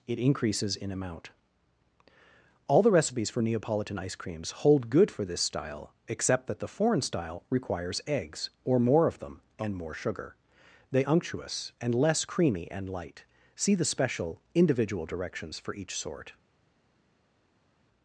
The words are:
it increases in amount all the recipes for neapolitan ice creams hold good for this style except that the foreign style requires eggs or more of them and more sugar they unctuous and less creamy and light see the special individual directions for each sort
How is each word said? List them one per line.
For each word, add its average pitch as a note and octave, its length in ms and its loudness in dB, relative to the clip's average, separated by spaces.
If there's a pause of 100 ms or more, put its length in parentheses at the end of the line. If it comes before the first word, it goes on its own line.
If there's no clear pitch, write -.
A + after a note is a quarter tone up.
it A#2+ 120 -4
increases A#2 560 0
in G2 160 -8
amount F#2 380 -8 (1400)
all C#3+ 140 8
the A3+ 100 6
recipes B2 380 2
for B2 120 -2
neapolitan G#2+ 580 -2
ice F#2 180 -6
creams E2 360 -10
hold C#3+ 380 4
good F3 200 6
for G#2 160 -4
this F2 160 -4
style D2 500 -6 (160)
except - 400 0
that G#2+ 120 -6
the G2+ 80 -6
foreign G3+ 340 0
style E2+ 480 -6
requires F#2+ 580 -2
eggs F2+ 420 -6 (140)
or B2+ 160 4
more C#3 280 6
of - 100 -2
them C#2+ 240 -14 (160)
and G#2 180 -4
more D#2+ 180 -8
sugar E2 420 -6 (560)
they C3 120 4
unctuous - 760 -2
and A#2+ 120 0
less D3 320 2
creamy A2+ 460 0
and F#2+ 200 -8
light F2 340 -10 (320)
see - 180 2
the E3 120 2
special G#2+ 560 -2 (120)
individual A2+ 520 2
directions E2+ 520 -8
for - 160 -10
each F#2+ 220 -12
sort - 360 -10 (1700)